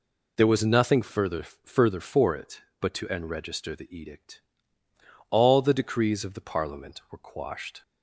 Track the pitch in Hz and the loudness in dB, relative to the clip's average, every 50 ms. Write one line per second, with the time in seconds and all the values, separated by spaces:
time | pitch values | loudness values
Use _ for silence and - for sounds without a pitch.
0 | _ _ _ _ _ _ _ - 113 110 113 107 110 110 113 120 127 - 143 127 | _ _ _ _ _ _ _ 2 4 4 4 2 2 4 4 4 4 4 2 2
1 | 107 - - 107 101 90 85 80 76 - _ _ _ - - - 123 110 95 85 | 2 -2 -4 -2 -2 -2 -4 -8 -10 -12 _ _ _ -2 2 4 4 4 2 -4
2 | - - - 143 123 92 78 67 - _ - - _ _ _ _ - 90 - - | -10 -2 2 2 2 2 0 -4 -10 _ -20 -20 _ _ _ _ -6 -6 -6 -8
3 | - - 95 90 82 80 82 80 - - 78 - - 82 76 73 - - 90 85 | -8 -8 -8 -8 -8 -8 -8 -10 -10 -10 -12 -10 -10 -10 -12 -12 -14 -16 -14 -16
4 | 78 76 73 _ _ - - _ _ _ _ _ _ _ _ _ _ _ _ _ | -14 -16 -18 _ _ -20 -20 _ _ _ _ _ _ _ _ _ _ _ _ _
5 | _ - - _ _ _ - 110 120 127 131 135 131 143 139 131 127 - - 120 | _ -20 -20 _ _ _ 4 6 6 8 6 6 4 2 0 0 -2 -4 -2 0
6 | 113 107 107 98 - 95 98 - _ - - 82 80 73 73 71 67 - - - | 0 0 0 -2 -6 -10 -12 -14 _ -6 -4 -4 -4 -4 -8 -12 -14 -16 -18 -20
7 | _ _ - - - - - 82 65 69 69 - - - _ - _ _ _ _ | _ _ -20 -20 -20 -16 -14 -12 -12 -10 -12 -12 -14 -16 _ -20 _ _ _ _